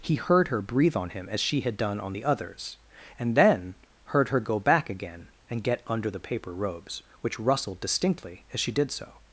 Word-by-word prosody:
He 160 - +2
heard 180 +3 +5
her 115 -8 -2
breathe 135 - +3
on 90 -1 -3
him 95 +1 -10
as 105 +1 -2
she 145 -2 +2
had 120 -5 -3
done 105 -2 -2
on 95 -1 -7
the 100 - -7
others, - - -3 0.4
and 120 -1 -1
then 90 +1 +6 0.3
heard 140 -2 +3
her 135 - +3
go 110 -2 -2
back 155 +10 +5
again 85 -3 -10 0.2
and 115 -2 -4
get 120 +1 0
under 110 -1 -2
the 95 -2 -8
paper 100 -7 -6
robes, 95 -3 -6 0.2
which - - -4
rustled 115 -6 0
distinctly 175 - -1
as - - -1
she - - 0
did 145 -2 0
so. - - -8
110 Hz, 210 wpm, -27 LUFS, 95-135 Hz, 0.4 s, then